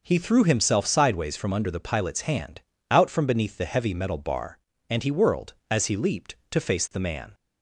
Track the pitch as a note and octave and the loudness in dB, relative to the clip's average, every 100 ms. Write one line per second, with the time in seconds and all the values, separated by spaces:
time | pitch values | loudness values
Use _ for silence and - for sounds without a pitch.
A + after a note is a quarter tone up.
0 | - F3 - A#3 F3+ A#2+ - A2 - - | 0 -2 4 4 6 4 2 0 2 2
1 | C#3+ F2 D2+ - G2+ F#2+ F#2+ E2 - A2 | 2 2 -4 -4 -2 -2 -2 -6 -4 -2
2 | F2+ - - C3 D2 - _ _ _ C3 | -2 -4 -4 -4 -6 -16 _ _ _ 4
3 | F3+ - C#3 A2+ G#2+ - - C3 A#2 F2 | 4 2 2 2 0 -2 -2 0 -2 -2
4 | F#2 D#2+ D2 C2 A#1+ - _ _ _ A#2 | -4 -4 -4 -4 -6 -14 _ _ _ -2
5 | C3 D3 G#3 D2 - _ _ A2 - G2+ | -2 2 2 2 -8 _ _ -2 0 0
6 | F3+ G#2+ - - _ D#3+ - F2+ - F#2+ | -2 -4 -10 -20 _ -4 0 -2 -2 -4
7 | F2+ D2 A1+ - _ _ | -4 -6 -12 -20 _ _